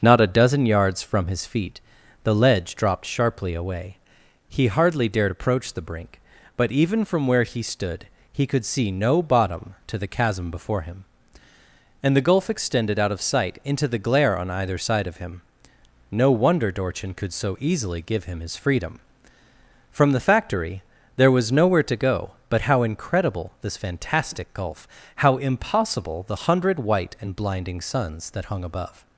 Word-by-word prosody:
Not 120 0 +9
a 110 - +7
dozen 125 +8 +5
yards 100 -4 +3
from 100 -5 -1
his 90 -2 -4
feet, - - -6 0.4
the 110 - +2
ledge 105 -6 +4
dropped - - -1
sharply 115 -7 -1
away; 90 +2 -7 0.5
he 135 - +1
hardly 150 -1 +3
dared 105 -2 +1
approach 125 +7 -2
the - - -7
brink, 85 +1 -13 0.3
but 120 -3 +1
even 170 - +2
from 170 -8 -1
where 125 -1 +5
he 120 +1 -6
stood 110 0 -6 0.3
he 140 -1 -1
could 130 -5 -1
see 105 -2 -1
no 115 - +2
bottom 100 - +1
to 110 - -6
the 100 - -5
chasm 95 -5 -2
before 95 +2 -5
him. 85 +4 -14 1.0
And 135 0 +3
the 140 - +6
gulf 185 +7 +3
extended 120 - -1
out 105 -1 +2
of 100 - -5
sight - - 0
into 140 +1 -1
the 120 -1 -2
glare 120 - +3
on 90 +1 -5
either 95 0 -4
side 105 +1 0
of 90 -3 -9
him. 90 0 -12 0.7
No 130 +6 +5
wonder 130 - +3
Dorchin 95 +1 -6
could 95 -1 -8
so 95 +1 -4
easily 115 - -2
give 110 +4 -4
him 85 -1 -10
his 85 0 -8
freedom! 135 -3 -1 0.9
From 145 -1 +4
the 125 - +1
factory, 95 - +2 0.4
there 130 0 +8
was 125 -3 +2
nowhere 165 +3 +5
to 120 -4 -2
go 125 -5 0 0.2
but 115 -1 +2
how 135 -4 +4
incredible 110 -3 -1
this - - -5
fantastic 85 -2 -4
gulf, - - -9 0.3
how 135 -2 +5
impossible 130 - -2
the 105 - -6
hundred 180 0 +2
white 105 -6 -1
and 100 -3 -9
blinding 95 -4 -5
suns 90 -7 -5
that 95 -4 -7
hung 100 -4 -7
above! 85 -3 -9
110 Hz, 175 wpm, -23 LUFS, 95-135 Hz, 1.0 s, Not